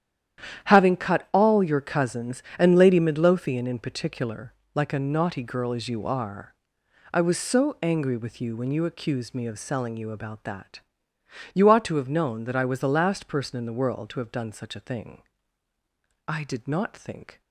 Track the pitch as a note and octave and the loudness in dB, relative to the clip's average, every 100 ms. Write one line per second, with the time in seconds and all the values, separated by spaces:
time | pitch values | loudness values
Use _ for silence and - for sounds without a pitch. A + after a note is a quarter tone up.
0 | _ _ _ _ - - - G3+ F#3+ F3+ | _ _ _ _ -18 -14 6 8 8 2
1 | - F3 - G3 A3 G#3+ F3 C#3+ - D#3 | 0 -2 2 4 6 4 2 0 -2 -2
2 | B2+ A#2+ A#2+ C3 - - F3+ F3+ F#3+ F3+ | -2 -4 -8 -10 -12 4 6 8 8 6
3 | E3 D3 F3 F3+ - B2+ B2 B2 C3 - | 2 4 4 4 0 -4 -4 -6 -8 -6
4 | D#3+ - A#2+ G#2+ A2+ _ _ D3 C#3+ C#3+ | -8 -6 -8 -6 -16 _ _ -4 -2 -2
5 | C#3 D#3 F3 C#3+ A#2+ B2+ B2 A#2+ A2+ A2+ | -2 0 -2 -2 -6 -4 -4 -4 -4 -6
6 | G2 C3 G#2+ G2 - _ _ _ _ _ | -4 -4 -6 -10 -16 _ _ _ _ _
7 | - F3 F3 E3+ - B3+ D4 - E3+ E3 | -4 0 0 0 0 0 0 -2 -2 0
8 | C3+ A#2+ A2+ - A#2+ A2+ B2+ D3+ E3+ - | 0 -4 -6 -8 -8 -4 -4 -2 -4 -4
9 | - C3 A2+ B2+ A#2 G#2+ - C3+ A#2+ A2+ | -4 -4 -4 -8 -8 -8 -6 -4 -4 -6
10 | A2 G#2+ A2 A2 - G2 - - _ _ | -8 -8 -10 -10 -10 -12 -14 -20 _ _
11 | _ _ _ - - F3+ G#3 A3+ A3 D#3 | _ _ _ -20 -6 4 6 6 4 -4
12 | B2+ D#3 D3 A2 A#2 C3 B2+ C3 C3+ D3+ | -2 -2 -2 -4 -4 -2 -2 0 0 2
13 | F3+ G3 - D3+ A#2 B2 A#2 A#2 C3 A2 | 0 -2 -6 -6 -6 -8 -8 -4 -4 -4
14 | G#2+ - A2+ B2+ A2+ - A2+ - - A#2+ | -10 -10 -8 -8 -8 -12 -14 -14 -10 -10
15 | E2+ - _ _ _ _ _ _ _ _ | -10 -20 _ _ _ _ _ _ _ _
16 | _ _ - D#3 C#3+ B2+ - D#3 G#3+ - | _ _ -10 -8 -8 -8 -4 -4 -6 -10
17 | - - - _ _ | -14 -14 -16 _ _